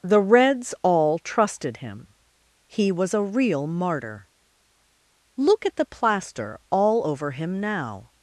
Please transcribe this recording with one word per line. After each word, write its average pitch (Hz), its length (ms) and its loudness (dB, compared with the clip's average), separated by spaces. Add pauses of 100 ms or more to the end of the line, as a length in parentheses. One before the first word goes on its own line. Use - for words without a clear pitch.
The 202 160 4
Reds 247 640 4
all 165 380 2
trusted - 580 -2
him; 110 320 -14 (580)
he 196 260 -2
was 180 220 -2
a 208 80 0
real 202 440 0
martyr 151 640 -4 (1080)
look 359 280 2
at 381 100 -2
the 302 100 -2
plaster 185 720 -4 (100)
all 214 340 2
over 147 300 -4
him 165 280 -6
now! 139 500 -6 (120)